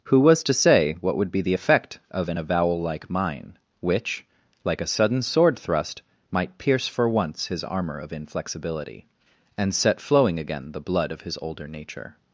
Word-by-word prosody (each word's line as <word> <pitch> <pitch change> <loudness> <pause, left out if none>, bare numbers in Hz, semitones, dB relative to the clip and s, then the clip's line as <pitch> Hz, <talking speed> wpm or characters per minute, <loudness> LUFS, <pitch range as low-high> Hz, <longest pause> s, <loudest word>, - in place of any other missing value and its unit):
Who 135 - +6
was 160 +3 +7
to 140 - +2
say 80 - +5
what 95 - -1
would 100 -3 -1
be 95 - 0
the 90 0 0
effect 95 - +2
of - - -3
an 85 -1 -3
avowal 85 +1 0
like 80 -2 -5
mine 90 -8 -4 0.2
which, - - -2 0.4
like - - -2
a - - -4
sudden 115 +4 +2
sword 160 +4 +4
thrust, - - -3 0.3
might 95 - -3
pierce 130 -3 +1
for 120 -1 0
once 110 -9 -1
his - - -5
armor 85 -5 -5
of 75 +2 -12
inflexibility 75 0 -7 0.5
and 95 -2 -1
set 110 - +3
flowing 135 - +4
again 75 -1 -8
the 75 - -8
blood - - -1
of - - -9
his - - -7
older 80 -2 -9
nature? 75 0 -13
90 Hz, 185 wpm, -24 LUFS, 80-120 Hz, 0.5 s, was